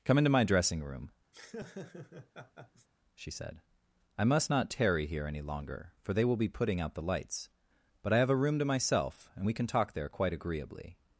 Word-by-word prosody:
"Come 130 - +5
into 145 -1 +6
my 130 -3 +6
dressing 90 -5 +3
room," 70 -2 -11 2.0
she - - -13
said. - - -10 0.6
"I 105 - +1
must 145 +5 +4
not 135 -4 +2
tarry 80 -4 +1
here 75 -1 -5
any 75 0 -7
longer, 75 +4 -9
for 100 - -4
they 110 +3 +3
will 125 -1 +3
be 110 -1 0
putting 105 -7 -2
out 75 - -6
the - - -7
lights. - - -4 0.5
But 100 - -1
I 115 - +7
have 130 +2 +4
a 135 - +5
room 145 +3 +2
to 145 - +1
myself, 135 -3 0
and 100 +3 -2
we 110 - +2
can 120 +1 -3
talk 105 -1 +1
there 75 -2 -6
quite 95 +2 -2
agreeably." 80 -5 -8
105 Hz, 195 wpm, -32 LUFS, 80-130 Hz, 2.0 s, I